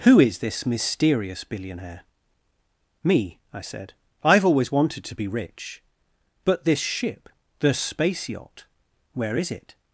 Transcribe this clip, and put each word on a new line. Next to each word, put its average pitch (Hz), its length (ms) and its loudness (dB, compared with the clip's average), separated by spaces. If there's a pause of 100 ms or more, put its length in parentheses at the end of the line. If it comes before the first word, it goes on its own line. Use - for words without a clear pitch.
"Who 240 180 8
is 120 200 4
this - 260 -6
mysterious 117 760 -2
billionaire?" 92 600 -10 (960)
"Me," 135 340 0 (160)
I 101 80 -12
said. 98 320 -14 (300)
"I've 185 200 6
always 143 280 4
wanted 143 320 0
to - 120 -12
be 107 120 -4
rich." - 560 -10 (600)
"But 185 220 0
this 156 140 2
ship, - 500 -6 (280)
the 143 160 2
space - 560 -4
yacht, - 340 -14 (480)
where 113 240 -4
is - 160 -4
it?" - 240 -14 (180)